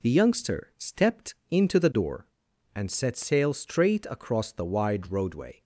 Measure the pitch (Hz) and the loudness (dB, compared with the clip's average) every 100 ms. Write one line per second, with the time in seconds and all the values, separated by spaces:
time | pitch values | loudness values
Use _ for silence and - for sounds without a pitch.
0 | 120 143 226 226 - 87 - _ - - | 4 4 4 2 -4 -6 -8 _ -16 0
1 | 214 220 - - _ 175 196 180 165 113 | 0 0 -18 -20 _ 2 4 4 4 2
2 | 78 64 - _ _ _ _ 104 98 - | -2 -6 -14 _ _ _ _ -8 -6 -2
3 | 131 - - 147 143 135 - - 185 214 | -4 -4 0 2 2 -4 -4 2 2 2
4 | - 127 - 113 110 - 87 101 104 101 | -4 -12 -2 -2 -2 -6 -4 0 0 -2
5 | 85 98 95 78 64 - | -2 -2 -2 -6 -14 -16